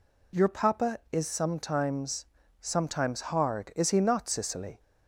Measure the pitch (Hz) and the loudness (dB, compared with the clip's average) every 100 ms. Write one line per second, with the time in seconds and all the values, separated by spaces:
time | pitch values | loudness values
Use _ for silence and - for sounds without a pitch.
0 | _ _ _ 180 190 - 220 214 233 226 | _ _ _ 2 2 4 2 2 -2 -2
1 | _ 160 156 - 160 165 - 147 143 139 | _ -4 -2 -2 -2 -2 -2 0 0 0
2 | 139 - - _ _ _ - 175 160 - | -4 -8 -10 _ _ _ -2 0 0 0
3 | 131 123 - 165 139 110 - - 165 196 | -2 -2 -2 0 2 0 -6 -2 2 4
4 | 202 240 - - - 90 98 - _ _ | 4 0 -2 -4 -4 -6 -8 -12 _ _